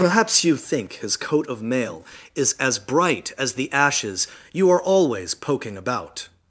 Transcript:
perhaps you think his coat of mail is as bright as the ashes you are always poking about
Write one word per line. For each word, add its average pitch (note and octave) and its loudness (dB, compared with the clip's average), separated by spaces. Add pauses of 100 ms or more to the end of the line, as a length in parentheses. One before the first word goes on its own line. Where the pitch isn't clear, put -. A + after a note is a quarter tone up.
perhaps G#3 2
you D#3+ 4
think A#2+ -6
his - -6
coat D3+ -2
of A#2+ -8
mail A2+ -4 (300)
is C3+ 0
as B2+ 0
bright C#3 0
as C3 -4
the C3 -4
ashes C#3 0 (240)
you F#3 4
are F3 4
always C#3 2
poking A#2+ -4
about F#2+ -6 (240)